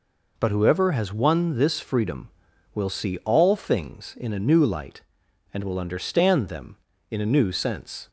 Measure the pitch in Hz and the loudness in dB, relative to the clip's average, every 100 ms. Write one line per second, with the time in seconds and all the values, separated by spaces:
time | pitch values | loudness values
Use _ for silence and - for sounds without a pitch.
0 | _ _ _ _ 113 104 110 170 185 135 | _ _ _ _ 0 4 4 4 2 0
1 | 98 107 139 165 170 127 156 - - 127 | -2 0 2 2 0 0 0 0 -2 0
2 | 98 67 - _ _ _ _ 110 98 - | 0 -4 -12 _ _ _ _ -4 -4 -2
3 | 101 87 - 123 180 202 - 107 69 92 | -4 -4 2 4 4 2 0 -2 -2 -14
4 | - - 117 101 107 165 135 82 69 - | -18 -8 -6 -2 4 4 4 0 -8 -18
5 | _ _ _ _ _ 101 98 92 87 90 | _ _ _ _ _ -6 -4 -4 -4 -6
6 | - - 185 175 90 78 - - _ _ | -2 2 2 2 0 -8 -12 -20 _ _
7 | _ 107 104 143 95 92 127 95 - - | _ -4 2 2 2 0 -4 -4 -8 -16
8 | - | -16